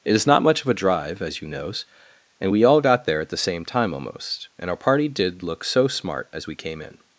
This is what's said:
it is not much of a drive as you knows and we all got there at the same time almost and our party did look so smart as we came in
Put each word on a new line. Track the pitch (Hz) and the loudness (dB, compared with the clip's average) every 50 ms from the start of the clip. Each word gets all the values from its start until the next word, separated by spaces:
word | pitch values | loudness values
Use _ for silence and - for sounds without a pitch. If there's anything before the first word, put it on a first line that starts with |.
| _ | _
it | 117 107 | 2 2
is | 110 - | 4 6
not | 147 143 - | 6 4 6
much | - 156 156 - | 6 4 2 2
of | - | 0
a | 131 113 | -2 -2
drive | - 98 95 92 80 73 73 90 98 | 0 2 0 0 0 -2 -8 -8 -8
as | 92 80 78 - | -8 -8 -8 -10
you | - | -10
knows | 78 76 69 71 87 120 - - _ _ _ - _ _ _ _ _ _ _ | -10 -10 -8 -8 -8 -10 -10 -14 _ _ _ -20 _ _ _ _ _ _ _
and | - 95 | 0 2
we | 101 107 113 | 4 6 6
all | 123 147 156 | 8 6 6
got | 139 135 123 123 - | 6 4 2 2 2
there | - 78 78 | -2 -2 -2
at | 78 - | -2 -4
the | - | -6
same | - - 95 87 85 82 | -4 -2 -2 -4 -4 -8
time | - - 123 117 95 76 | -2 0 0 0 0 -2
almost | 67 69 50 - - - - - - - - _ | -6 -8 -10 -12 -12 -10 -10 -10 -10 -12 -20 _
and | - - 90 | -10 -6 -6
our | 87 | -6
party | - - 135 135 147 151 151 | 0 2 2 2 2 0 -2
did | 139 - 95 92 87 90 90 | -2 -2 -2 -2 -2 -6 -8
look | 85 82 - - | -8 -8 -8 -8
so | - - 127 131 | 0 2 2 2
smart | 135 - - - 90 73 65 65 _ | 2 -2 -6 -6 -6 -6 -6 -8 _
as | - - - | -12 -12 -10
we | - 76 | -10 -12
came | - - 80 80 78 | -10 -10 -10 -10 -10
in | - - - _ _ _ _ | -12 -16 -18 _ _ _ _